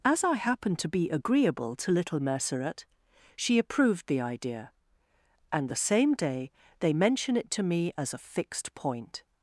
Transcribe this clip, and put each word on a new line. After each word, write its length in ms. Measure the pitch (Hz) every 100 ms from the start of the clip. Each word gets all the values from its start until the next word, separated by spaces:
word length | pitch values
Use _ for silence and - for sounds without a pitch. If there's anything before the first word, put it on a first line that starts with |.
As 200 | 254 320
I 100 | 370
happened 460 | 262 233 247 214 175
to 100 | 160
be 220 | 185 165
agreeable 640 | 156 - 269 220 135 117
to 160 | 156 -
little 280 | 175 180 156
Merceret, 680 | 135 135 - 131 143 - - _ _ _ _
she 240 | - - 233
approved 480 | - - 254 180 -
the 120 | 135
idea, 520 | 120 120 127 117 107 _ _ _ _ _ _ _ _
and 180 | 156 131
the 60 |
same 400 | 117 - 208 294
day 360 | 285 151 127 131 _ _ _
they 120 | 170
mention 460 | 151 202 262 - 240
it 140 | -
to 100 | -
me 320 | 185 170 170 -
as 160 | -
a 60 | 165
fixed 560 | - - - - -
point. 500 | - 143 120 104 - _ _